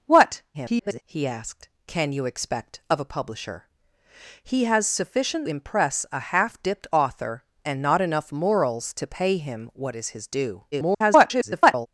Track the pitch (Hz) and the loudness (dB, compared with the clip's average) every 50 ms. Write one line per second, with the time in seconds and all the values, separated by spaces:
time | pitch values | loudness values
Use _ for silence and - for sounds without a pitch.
0 | _ - 311 330 233 - - - _ _ _ 147 131 117 233 233 _ 208 208 - | _ 6 8 8 8 6 2 -16 _ _ _ -10 -4 -2 -2 -2 _ -4 -6 -6
1 | _ _ - 156 143 131 120 110 110 - - _ - _ _ _ _ - - 175 | _ _ -6 -4 -4 -4 -4 -8 -10 -14 -18 _ -20 _ _ _ _ -8 -4 -2
2 | 156 143 139 139 131 127 - - - _ - 117 - _ - - _ _ 160 139 | -2 -2 -2 -2 -4 -4 -6 -6 -6 _ -6 -6 -6 _ -20 -20 _ _ -2 -2
3 | 139 _ - 151 127 - 110 - - 113 92 - _ _ _ _ _ _ _ _ | -2 _ -6 -8 -6 -6 -10 -12 -10 -12 -12 -12 _ _ _ _ _ _ _ _
4 | _ _ _ - - - - _ _ - 262 262 240 226 226 220 208 - - - | _ _ _ -20 -20 -20 -20 _ _ -4 -2 0 2 2 2 2 2 0 -2 -4
5 | 180 - _ 254 269 - - 330 294 202 151 143 _ - - 214 165 139 - - | -4 -2 _ -2 -2 -2 -4 -4 -4 -4 -6 -6 _ -4 0 0 2 2 0 -6
6 | - - - 135 117 - - 180 202 226 - _ - 185 202 _ - - - 156 | -8 -6 -8 -10 -6 0 2 2 2 0 -4 _ -4 -4 -4 _ -6 0 2 2
7 | 143 127 - _ 120 113 113 127 _ _ _ _ _ 151 139 135 139 143 156 180 | 2 2 -2 _ -8 -8 -8 -10 _ _ _ _ _ -4 -4 -2 0 2 2 2
8 | 190 170 156 151 - - 147 147 170 196 214 196 151 127 117 117 - - - - | 2 0 -2 -2 -4 -6 -6 -2 0 0 2 2 2 0 -2 -4 -10 -10 -8 -10
9 | 151 - - - 180 190 196 175 147 143 120 110 113 117 _ - 135 131 117 113 | -10 -10 -6 -4 -2 0 0 -2 -4 -8 -10 -10 -12 -16 _ -8 -8 -8 -8 -8
10 | 113 - - 117 - - - 135 135 117 92 87 _ _ 147 139 151 170 202 _ | -10 -10 -12 -12 -14 -6 -4 -4 -4 -4 -6 -10 _ _ -6 -2 0 -2 0 _
11 | 220 214 208 311 - - - 254 - - 196 - - 285 - 123 117 _ | 2 6 8 8 8 8 4 -2 -2 -2 2 4 4 4 4 2 -4 _